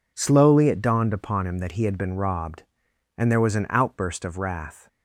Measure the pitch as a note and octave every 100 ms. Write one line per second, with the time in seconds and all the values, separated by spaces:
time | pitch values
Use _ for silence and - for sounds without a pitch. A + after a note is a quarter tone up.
0 | _ - - C#3+ D3 D3 D3 G#2+ A#2 A2+
1 | A2+ G#2 - G2+ F2+ F2+ F2+ F2 A2 F#2+
2 | F#2+ F#2 G2 F2 D#2+ D#2+ _ _ _ _
3 | _ - A#2 A#2 A2+ G#2+ G2+ A#2+ C3 -
4 | F#2 - F2+ F2+ F#2+ E2+ D#2 - _ _